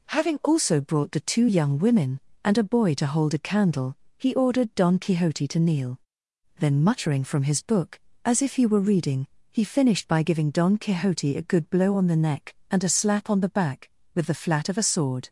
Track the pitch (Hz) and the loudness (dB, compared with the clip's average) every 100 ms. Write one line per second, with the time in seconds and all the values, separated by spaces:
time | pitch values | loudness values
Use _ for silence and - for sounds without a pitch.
0 | - 269 320 294 - 320 - 156 139 151 | -2 -2 0 -2 0 0 2 0 0 -2
1 | 143 156 - - 240 185 143 139 214 233 | -2 -4 -2 0 2 2 0 0 2 2
2 | 131 135 - - 208 202 202 240 208 139 | 0 -6 -12 -6 0 0 2 2 2 0
3 | 147 160 151 151 - 208 196 143 131 - | -2 0 0 -2 -2 0 2 0 -6 -8
4 | - _ 262 254 254 247 240 - 175 180 | -20 _ -2 0 0 0 -2 0 2 2
5 | - 175 175 - 139 165 170 151 127 127 | 0 0 0 -2 -4 0 0 0 -4 -10
6 | _ _ _ _ _ - 147 143 170 254 | _ _ _ _ _ -4 0 2 2 0
7 | 170 135 135 151 139 147 - 220 - - | -2 -4 -2 -2 -2 -4 -2 -2 -2 -12
8 | - - 233 247 277 - 233 208 196 190 | -20 -8 -2 -2 -2 0 2 2 2 0
9 | 151 135 135 - _ - 208 - 262 180 | 0 -4 -6 -14 _ -4 -2 2 2 2
10 | - 160 160 160 151 156 175 208 - 180 | 0 0 0 0 0 2 2 0 -2 -2
11 | 196 170 143 139 - 180 156 180 190 202 | 0 0 -2 -4 0 -2 0 0 2 2
12 | 180 160 160 143 - - - 190 175 - | 2 2 0 -2 -8 -20 -4 -2 0 0
13 | 208 208 - 202 185 208 160 131 - _ | 0 -2 0 -2 0 -2 -2 -4 -16 _
14 | _ 175 160 160 - 151 147 196 208 - | _ -6 -4 -4 -2 -2 -2 -2 -2 -2
15 | 139 127 - | -2 -4 -8